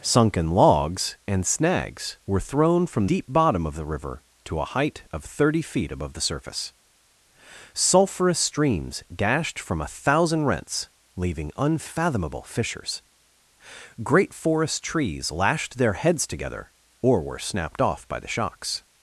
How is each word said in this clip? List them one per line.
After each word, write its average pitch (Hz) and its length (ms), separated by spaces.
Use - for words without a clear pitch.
Sunken 95 460
logs 87 640
and 95 180
snags - 800
were 98 140
thrown 165 480
from 107 200
deep 175 220
bottom 131 400
of 73 80
the 78 100
river 71 380
to 78 160
a 69 40
height 131 460
of 78 140
thirty 151 360
feet 92 300
above 69 220
the - 80
surface. - 500
Sulphurous 180 680
streams 90 640
dashed 120 460
from - 220
a - 60
thousand 156 580
rents, - 420
leaving 82 400
unfathomable 139 840
fissures. - 580
Great 135 320
forest 160 480
trees 87 500
lashed 101 460
their 117 160
heads 156 320
together, 67 460
or 117 200
were 67 180
snapped 85 420
off 92 260
by - 120
the - 80
shocks. - 560